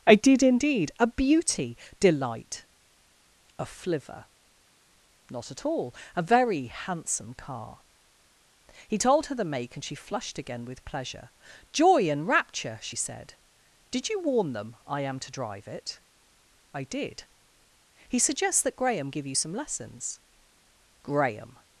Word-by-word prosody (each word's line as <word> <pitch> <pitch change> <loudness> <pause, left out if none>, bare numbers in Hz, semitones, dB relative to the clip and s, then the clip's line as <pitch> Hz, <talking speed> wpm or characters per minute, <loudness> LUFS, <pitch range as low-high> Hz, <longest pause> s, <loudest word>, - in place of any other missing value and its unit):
"I 220 - +14
did, 265 +5 +7
indeed. 255 - +4
A 235 - +6
beauty, 255 - +2 0.2
Delight." 140 - +1 0.9
"A - - -6
flivver?" - - -6 1.0
"Not 120 0 -10
at 135 - -11
all. 295 - -2 0.2
A 180 - 0
very 215 - +4
handsome 155 - -4
car." - - -13 1.1
He 215 - -1
told 270 +7 +5
her 285 - -6
the 225 -5 -2
make, 130 -6 -6
and 145 - -11
she 150 - -7
flushed 205 +7 -7
again 120 -5 -9
with 130 +2 -14
pleasure. - - -9 0.4
"Joy 325 - +6
and 145 +2 -2
rapture!" 335 +4 +1
she - - -9
said. - - -5 0.6
"Did 255 0 -2
you 430 -3 -2
warn 240 - +1
them 110 +1 -9
I 140 0 -4
am 135 -1 -5
to 135 - -10
drive 110 -7 -9
it?" - - -9 0.8
"I 140 - -6
did. 265 - -7 0.8
He 250 - 0
suggests 345 +8 +5
that 265 - -3
Graham 235 - -1
give 145 0 -7
you 135 0 -4
some 155 +5 +1
lessons." 120 - -6 0.9
"Graham!" 140 -5 -2
165 Hz, 140 wpm, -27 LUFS, -, 1.1 s, I